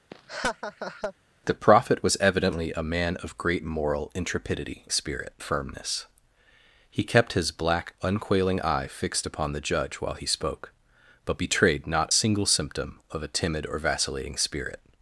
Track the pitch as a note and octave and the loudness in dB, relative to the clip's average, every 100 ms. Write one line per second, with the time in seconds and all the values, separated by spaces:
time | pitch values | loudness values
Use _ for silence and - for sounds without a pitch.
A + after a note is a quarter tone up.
0 | _ - - - B3 - G#3 - G3+ - | _ -20 -12 -4 -4 -4 -10 -8 -10 -6
1 | G3+ - _ _ - - - G#2+ - - | -8 -8 _ _ -4 2 8 8 8 2
2 | F#2 - G2 F#2 F#2+ E2 E2 D#2 D#2 E2+ | 2 4 4 4 0 0 -4 -4 -2 0
3 | F2 F#2 E2 - F2 F2 D#2+ D#2+ D2 C#2+ | 0 -2 -8 -4 -2 -2 -2 -2 0 -2
4 | D2+ F#2 E2+ - - D#2 C2 - - - | -4 -6 -4 -4 -2 -4 -4 -12 -4 -4
5 | - C#2 - _ - C#2+ C#2 - - - | -4 -8 -8 _ -4 -4 -4 -8 -6 -6
6 | - _ _ _ _ _ _ _ _ - | -8 _ _ _ _ _ _ _ _ -4
7 | G#2+ A#2+ - G2 D2+ - E2 E2+ - _ | 6 6 6 0 -2 0 2 2 -2 _
8 | F#2 G#2 - G2 F#2 F#2 D#2+ C#2+ C#2 - | -2 -2 2 2 4 2 0 0 -2 -6
9 | F2+ - - - D2+ D2 - E2 C2+ - | -4 -2 -4 -4 -2 -2 -2 -2 -2 -4
10 | - - - - - - - _ _ _ | -6 -6 -4 -2 -4 -6 -14 _ _ _
11 | - - - D2 F2 - F2 D2 D#2 D#2+ | -20 -10 -6 -2 0 4 4 4 0 0
12 | - - A2+ G2+ G2 - D2 - C#2+ - | 2 2 2 2 2 0 -2 -6 -8 -10
13 | _ D#2+ D2+ - F2 D#2 D2 D2+ D2+ C#2 | _ -8 -6 -2 -2 -2 -4 -2 -2 0
14 | - C#2 C2+ - - D2 C2 - _ _ | -2 -4 -6 -4 -4 -4 -8 -10 _ _